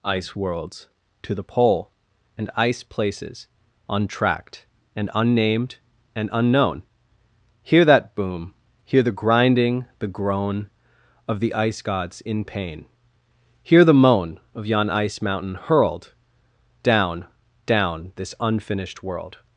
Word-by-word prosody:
Ice 95 -3 -4
worlds 95 -4 -7 0.3
to - - -6
the - - -8
pole! - - +1 0.4
and 105 - -7
ice 120 +2 +1
places 105 -4 -6 0.4
Untracked, 100 -1 -3 0.3
and 105 -2 -5
unnamed, 115 +2 +1 0.4
and 105 -1 -4
unknown! 120 +4 +2 0.8
Hear 165 +9 +6
that 150 - +5
boom! 90 -2 -6 0.3
Hear 130 +4 +3
the 120 - 0
grinding, 120 +3 +3
the 105 - -5
groan 100 +1 -4 0.6
Of 115 -3 -3
the 115 +1 -1
ice 110 0 -2
gods 95 -4 -5
in 110 -1 -4
pain! 85 -7 -9 0.8
Hear 170 +1 +9
the 160 -2 +7
moan 120 - +5 0.2
Of 110 -2 -10
yon 105 -1 +1
ice 105 -1 -2
mountain 95 -2 -5
hurled - - +1 0.7
Down 95 -8 +2 0.4
Down 95 -6 0
this 95 -2 -10
unfinished 105 -4 -4
world. - - -9
105 Hz, 125 wpm, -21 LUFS, 95-115 Hz, 0.8 s, Hear